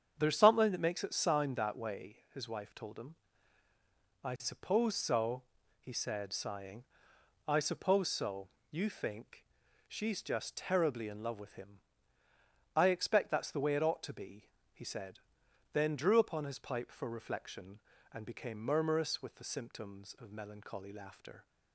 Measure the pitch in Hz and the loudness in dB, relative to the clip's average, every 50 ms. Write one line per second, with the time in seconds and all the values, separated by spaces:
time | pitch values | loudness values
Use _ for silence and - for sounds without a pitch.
0 | _ _ _ - 151 156 147 - 214 214 220 226 220 214 185 175 170 170 175 - | _ _ _ 0 0 2 6 10 10 10 10 10 4 4 4 2 0 0 0 -2
1 | - - - - - 185 151 147 147 139 127 117 107 107 - - 113 110 101 98 | -6 -4 -4 0 2 4 4 4 2 2 0 0 0 0 -2 -2 -4 -4 -4 -6
2 | - 101 107 - _ _ - 135 113 117 113 107 104 - _ - 117 104 107 - | -8 -12 -14 -18 _ _ -10 -10 -8 -6 -6 -8 -8 -10 _ -12 -10 -10 -10 -10
3 | 117 147 165 _ _ _ _ _ _ _ _ _ _ _ _ _ _ _ _ _ | -12 -12 -14 _ _ _ _ _ _ _ _ _ _ _ _ _ _ _ _ _
4 | _ _ _ _ - 131 127 - - - 120 _ - - 185 226 240 226 - - | _ _ _ _ -6 -6 -6 -4 -6 -8 -8 _ -2 2 4 4 4 2 0 -2
5 | - - 135 113 113 113 123 131 - _ _ _ _ _ _ _ _ 131 120 - | 0 2 2 2 2 0 -2 -6 -10 _ _ _ _ _ _ _ _ -8 -8 -6
6 | - 131 110 104 101 98 - - - 117 101 98 98 95 98 120 131 _ _ - | -4 -4 -4 -4 -4 -4 -6 -6 -4 -6 -6 -6 -8 -10 -12 -14 -16 _ _ -20
7 | - - - - _ _ _ _ _ - 147 151 143 - 156 - - - 190 202 | -20 -20 -20 -20 _ _ _ _ _ 2 2 2 2 0 -4 -2 4 4 4 4
8 | 180 - - - 135 104 98 98 98 - _ _ _ _ - 156 202 214 - - | 4 0 -2 -2 -2 -4 -4 -6 -10 -12 _ _ _ _ -4 -2 -2 -2 -2 -2
9 | - 113 104 107 - _ - - _ _ _ _ _ _ _ _ _ _ - - | -4 -4 -4 -6 -14 _ -20 -20 _ _ _ _ _ _ _ _ _ _ -8 -4
10 | 208 220 - - - - 123 113 - - - - - - 185 185 165 151 117 117 | -2 -2 -2 -4 -2 -2 -2 -2 -2 -6 -10 -10 -2 2 2 4 4 4 2 -2
11 | 113 104 104 104 110 117 117 101 104 101 - - 98 101 101 98 _ _ _ _ | -6 -6 -6 -4 -4 -6 -6 -6 -10 -12 -12 -14 -14 -14 -16 -20 _ _ _ _
12 | _ _ _ _ _ _ _ _ _ _ _ _ _ _ _ 156 175 190 185 175 | _ _ _ _ _ _ _ _ _ _ _ _ _ _ _ 6 6 6 6 4
13 | - - - 202 - - 165 - - - - 151 135 147 143 147 156 160 165 - | 0 4 4 4 4 4 0 0 0 -2 -2 0 2 2 2 4 2 2 2 0
14 | - - 123 - 101 98 98 107 - _ _ _ _ _ _ - 120 - - 110 | -6 -10 -8 -8 -10 -10 -12 -18 -20 _ _ _ _ _ _ -12 -12 -8 -6 -6
15 | 98 95 95 - _ _ _ _ _ _ _ _ _ _ - 147 151 156 151 135 | -8 -8 -12 -18 _ _ _ _ _ _ _ _ _ _ 0 0 0 0 0 2
16 | 139 185 220 233 220 - - 156 147 143 135 - - - 135 120 - - - - | 4 6 6 6 6 4 -2 -4 -4 -6 -8 -10 -6 -4 -4 -4 -4 -6 -8 -6
17 | 135 120 117 113 - - 113 - _ - - - 92 95 101 104 _ _ _ _ | -6 -4 -4 -8 -4 -4 -6 -6 _ -10 -12 -12 -12 -12 -16 -18 _ _ _ _
18 | _ _ - 117 110 110 113 - - 123 110 107 110 127 147 160 160 156 156 160 | _ _ -12 -10 -8 -8 -10 -8 -8 -8 -8 -6 -2 0 0 2 2 2 0 0
19 | 160 - - - - 117 _ - 120 - - 135 117 120 - - 107 101 101 98 | 0 -2 -6 -6 -8 -14 _ -12 -12 -8 -8 -8 -8 -8 -10 -10 -10 -10 -10 -14
20 | 95 - - - 123 101 104 107 104 104 104 104 101 - - 98 95 101 101 104 | -14 -16 -16 -16 -14 -12 -10 -10 -10 -10 -12 -14 -12 -10 -10 -8 -8 -8 -12 -12
21 | 98 98 - - - - - 104 - _ _ _ _ _ | -12 -14 -16 -16 -16 -16 -16 -16 -20 _ _ _ _ _